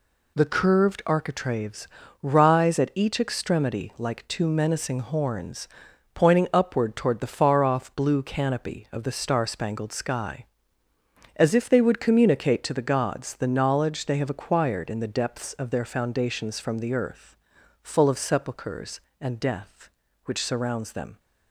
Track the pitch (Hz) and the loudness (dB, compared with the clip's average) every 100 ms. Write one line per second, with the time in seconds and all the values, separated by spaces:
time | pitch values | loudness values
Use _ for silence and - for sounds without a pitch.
0 | _ _ _ - 147 - 185 190 202 - | _ _ _ 0 0 2 4 4 4 0
1 | - 156 - - 135 113 107 - - - | -2 -2 -2 -8 -4 -4 -6 -10 -20 -20
2 | - _ 143 151 151 165 165 165 131 - | -20 _ 2 6 8 6 4 2 0 0
3 | 214 - 233 - - 170 135 110 95 - | -2 -2 -4 -4 0 2 2 -2 -8 -6
4 | 117 117 - - 165 156 156 160 - 127 | -6 -6 -10 -2 0 2 0 -2 -4 -6
5 | 120 156 139 107 85 - - - - _ | -2 -2 -2 -4 -8 -12 -16 -18 -20 _
6 | _ - 170 175 180 180 185 135 110 - | _ 4 6 6 4 2 2 0 -2 0
7 | 131 113 120 - 147 143 135 127 - - | -2 -2 -6 2 4 4 2 0 -4 -2
8 | 143 143 135 - 139 123 - - - 113 | 0 0 -2 -4 -2 -2 -6 -12 -10 -8
9 | 120 - - 127 113 - 110 104 107 - | -6 -6 -2 0 0 -4 -6 -6 -8 -8
10 | - 123 101 - - _ _ _ _ _ | -6 -4 -6 -10 -18 _ _ _ _ _
11 | _ _ - - 160 226 - 254 233 226 | _ _ -20 2 4 4 4 4 6 2
12 | - 226 226 139 151 117 - 135 120 139 | 2 6 6 4 2 0 -2 -6 -2 0
13 | 113 - - - 127 127 135 139 151 151 | 0 -6 -14 -4 -2 2 2 2 0 -4
14 | - 143 139 139 - 170 151 95 92 110 | -4 -2 -4 -6 -2 0 0 -2 -6 -6
15 | 113 123 120 - - - 127 123 117 131 | -4 -2 -4 -6 -14 -10 -4 -4 -4 -4
16 | 120 120 123 - 110 - - 113 117 127 | -4 -2 -4 -4 -8 -8 -6 -6 -4 -4
17 | 95 - - _ _ _ _ _ - - | -4 -10 -20 _ _ _ _ _ -2 2
18 | 143 127 - 143 - - - 80 - - | 4 2 -2 -2 -2 -12 -10 -10 -12 -16
19 | _ _ 131 113 135 98 - _ - _ | _ _ -8 -4 -4 -4 -12 _ -20 _
20 | _ _ - 113 - 123 123 117 110 101 | _ _ -10 -8 -4 -4 -2 -4 -6 -10
21 | 62 107 _ _ _ | -12 -16 _ _ _